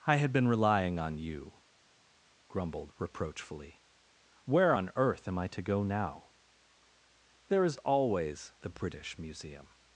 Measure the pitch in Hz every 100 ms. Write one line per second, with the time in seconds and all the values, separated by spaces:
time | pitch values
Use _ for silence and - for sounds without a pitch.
0 | - 147 143 131 123 113 107 104 90 87
1 | 80 78 80 76 69 - _ _ _ _
2 | _ _ _ _ _ 98 87 76 73 -
3 | 87 - 80 - - 78 73 - _ _
4 | _ _ _ _ - 156 180 120 92 -
5 | 131 90 - 92 90 - 92 101 101 101
6 | 98 - - _ _ _ _ _ _ _
7 | _ _ _ _ _ 196 180 143 135 139
8 | 131 95 78 73 - _ - - 90 73
9 | - - 80 76 80 71 69 _ _